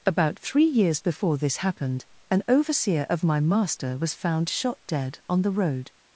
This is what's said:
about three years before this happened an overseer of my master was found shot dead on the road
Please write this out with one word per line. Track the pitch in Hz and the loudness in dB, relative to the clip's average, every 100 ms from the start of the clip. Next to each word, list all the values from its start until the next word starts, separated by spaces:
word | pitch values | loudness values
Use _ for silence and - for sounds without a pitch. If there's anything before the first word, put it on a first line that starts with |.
about | - 165 151 - | 0 2 0 0
three | - 285 | -2 2
years | 320 254 185 156 | 4 4 2 2
before | 180 156 180 147 | -2 -2 0 0
this | 143 - | 0 0
happened | 190 - 131 127 - - _ | -4 -2 -4 -4 -8 -20 _
an | 190 - | -2 2
overseer | 269 302 285 - 156 143 | 2 2 -2 0 0 0
of | 165 | 0
my | 170 151 | 2 2
master | 151 208 202 - 127 131 | 2 2 0 -4 -6 -4
was | 160 | -4
found | - 175 160 165 | -4 -2 0 -2
shot | - 254 - - | -2 -4 -6 -6
dead | 151 131 - - | -4 -4 -8 -2
on | 180 | 0
the | 196 | 0
road | 190 175 131 127 _ _ | 0 0 -2 -8 _ _